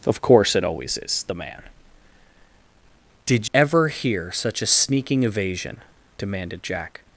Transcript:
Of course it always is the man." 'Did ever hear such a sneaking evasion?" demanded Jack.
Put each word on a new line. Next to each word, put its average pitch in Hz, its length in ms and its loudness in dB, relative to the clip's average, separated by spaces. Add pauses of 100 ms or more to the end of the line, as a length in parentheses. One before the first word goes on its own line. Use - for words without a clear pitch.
Of - 160 0
course 110 340 6
it 92 80 2
always 80 340 -4
is - 300 -6
the 95 80 -6
man." 76 260 -12 (1700)
'Did 117 260 2
ever 151 340 4
hear 95 440 -4
such - 280 -4
a 110 60 -2
sneaking 135 560 2
evasion?" 104 600 -4 (360)
demanded 92 460 -8
Jack. 85 380 -8 (140)